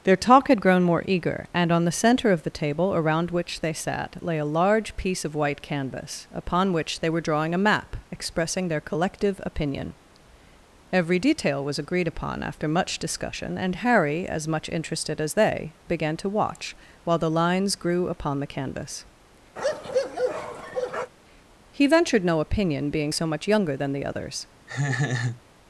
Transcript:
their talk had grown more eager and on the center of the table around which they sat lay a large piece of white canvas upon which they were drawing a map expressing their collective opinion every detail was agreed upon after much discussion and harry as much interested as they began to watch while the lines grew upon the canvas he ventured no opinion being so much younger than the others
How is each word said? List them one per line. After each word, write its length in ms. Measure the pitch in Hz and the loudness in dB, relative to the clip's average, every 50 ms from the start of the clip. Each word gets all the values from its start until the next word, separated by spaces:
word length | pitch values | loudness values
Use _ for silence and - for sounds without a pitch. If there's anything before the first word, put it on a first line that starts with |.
| _ | _
their 120 | 190 185 | 4 4
talk 320 | 180 - 214 254 277 269 | 4 8 8 8 8 10
had 140 | - 269 196 | 6 4 6
grown 200 | - 190 185 180 | 6 6 6 6
more 220 | 180 175 170 - - | 6 4 4 2 2
eager 420 | - 190 175 - 147 - - - - - | 0 -2 0 0 -2 -4 -4 -8 -4 0
and 180 | 175 175 165 | 0 2 4
on 140 | 170 170 170 | 4 4 2
the 60 | 170 | 2
center 400 | 165 - - 226 247 254 - 220 | 0 4 4 4 4 6 4 4
of 100 | 185 160 | 4 4
the 80 | - 165 | 0 -6
table 460 | - - 170 147 143 160 214 - - | -6 -2 -2 -2 0 0 0 2 2
around 340 | 170 151 160 156 160 175 165 | 2 2 2 2 2 0 0
which 300 | 170 175 175 - - - | -2 -2 -2 -4 -6 -4
they 140 | - 160 160 | -4 -4 -4
sat 420 | - - 147 131 135 143 - - - | -4 -4 -4 -4 -4 -6 -8 -10 -8
lay 200 | - 175 165 151 | -4 -2 -2 -2
a 60 | 147 | -2
large 520 | 147 151 165 180 196 214 220 208 - - | 0 2 2 4 4 4 2 0 -4 -10
piece 260 | - - 190 185 - - | -4 -4 -2 -2 -2 -4
of 120 | 156 147 | -4 -2
white 260 | 147 151 143 143 - | 0 0 0 -2 -4
canvas 640 | - - 143 143 135 127 123 - - - - - - - - | -6 -6 -4 -4 -4 -4 -6 -10 -10 -12 -12 -14 -14 -12 -12
upon 400 | - - - 175 175 185 196 175 | -10 -4 0 2 2 2 2 2
which 280 | 160 147 - - - | 0 0 -2 -6 -2
they 80 | - 165 | -2 0
were 120 | 160 170 | 0 0
drawing 320 | 156 165 156 147 156 160 175 | 0 0 0 0 0 0 0
a 80 | 180 | 2
map 360 | 202 214 190 127 - - - - - - | 2 2 2 2 -2 -8 -12 -12 -12 -12
expressing 560 | - - - - - - - 156 - 190 185 | -12 -10 -10 -6 -2 -2 -2 -2 -2 -4 -2
their 140 | 175 156 151 | -2 -2 -4
collective 580 | - - - 151 175 196 - - 214 202 190 - - | -4 -4 -2 0 0 -2 0 0 -2 -2 0 -2 -8
opinion 500 | 175 - - 156 143 - - - - - - - - - - - - - - - - - - - - - - - - | -8 -4 -2 -2 -2 -2 -4 -8 -10 -10 -14 -20 -20 -20 -20 -20 -20 -20 -20 -20 -20 -20 -20 -20 -20 -20 -20 -8 0
every 280 | - 185 170 165 180 180 | 2 2 2 4 0 2
detail 440 | 175 277 320 - - 170 139 139 139 | 4 2 2 2 0 0 0 0 -2
was 140 | 147 139 | -4 -4
agreed 300 | - 143 - 180 180 180 | -4 -4 -2 0 0 0
upon 340 | 165 - - 143 139 - - | 0 -2 -4 -6 -4 -4 -4
after 260 | - 151 147 - - | -6 -6 -6 -4 -2
much 300 | 151 156 175 - - - | 0 0 0 0 -2 -4
discussion 600 | - - 160 - - - - - - - - 175 - | -6 -4 -6 -6 -6 -6 -8 -8 -8 -8 -6 -6 -4
and 160 | 185 185 175 | -2 -4 -4
harry 500 | 165 208 247 240 208 160 143 147 170 185 | 0 2 4 6 6 4 4 0 -2 -4
as 200 | - - 160 151 | -4 -4 -4 -2
much 220 | 156 160 156 - - | -2 -2 -2 -2 -4
interested 520 | - 165 156 - 165 - - - 156 147 | -4 -4 -4 -4 -6 -6 -4 -4 -4 -4
as 140 | 156 151 - | -4 -2 2
they 400 | 208 220 165 - - - 156 - - - | 2 2 4 2 -2 -6 -10 -12 -16 -4
began 300 | - 175 160 160 151 156 | -4 -2 -2 0 -4 -4
to 120 | - - 196 | -4 -4 -2
watch 460 | 202 214 147 - - - - - - - - - - - - | 0 0 0 0 -2 -8 -12 -14 -14 -16 -20 -20 -20 -8 -2
while 160 | 175 170 160 | 0 0 2
the 100 | 165 160 | 2 0
lines 460 | 160 165 170 175 180 185 196 202 190 | 2 2 2 2 2 2 0 0 -2
grew 320 | - - 175 175 180 180 | -2 -2 0 0 0 0
upon 320 | - - - - 151 143 143 | -2 -4 -4 -4 -4 -2 -2
the 80 | 139 | -4
canvas 580 | - - - 135 127 - - 135 - - - - - - - - - - - - - - - - 571 - - - - 539 508 523 - 277 - 508 - - - - - - - - - - 508 494 - - 440 508 - - - - - - - - - - - - - | -6 -6 -6 -6 -6 -6 -8 -10 -10 -12 -14 -14 -18 -20 -20 -20 -20 -20 -20 -20 -18 -12 -4 -4 -4 -4 -4 -10 -2 -2 -2 -2 -2 -2 -2 -2 -2 -2 -6 -10 -10 -12 -14 -14 -6 -4 -4 -4 -4 -4 -8 -8 -8 -12 -20 -20 -20 -20 -20 -20 -20 -20 -20 -20 -20
he 160 | - - 285 | 0 0 4
ventured 380 | 269 320 330 349 - - 220 175 | 6 6 4 4 4 2 2 2
no 160 | 180 165 156 | 2 2 2
opinion 500 | 151 - - 220 202 170 143 135 143 147 | 0 0 0 0 2 0 0 0 -2 -2
being 220 | 139 156 147 147 | -2 -2 -2 -2
so 160 | 151 - 170 | -2 -2 -2
much 200 | 160 156 147 - | -2 -2 -4 0
younger 300 | 202 208 214 196 156 139 | 2 2 2 2 0 0
than 160 | 135 143 139 | -2 -2 -2
the 140 | 139 143 135 | -2 -4 -4
others 400 | - - - - - - - - - - - - - - 131 143 143 123 123 147 123 123 120 120 123 117 - - - - - - | -4 -6 -6 -8 -8 -10 -10 -12 -14 -20 -20 -18 -10 -6 -4 -2 -2 0 0 0 0 0 -2 -2 -4 -4 -6 -16 -20 -20 -20 -20